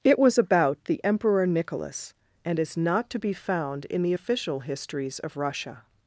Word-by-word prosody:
It 280 +1 +7
was 255 -3 +6
about 170 -10 +4
the - - 0
Emperor 205 -1 +3
Nicholas 165 - -3 0.3
and 170 -1 -1
is 160 +1 -2
not 175 +8 +1
to 240 - -4
be 205 -2 -2
found 145 -7 -3
in 180 - -2
the 175 0 +2
official 180 - -2
histories 135 0 -6
of 160 -2 -9
Russia. 145 0 -5
175 Hz, 180 wpm, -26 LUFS, 145-210 Hz, 0.3 s, It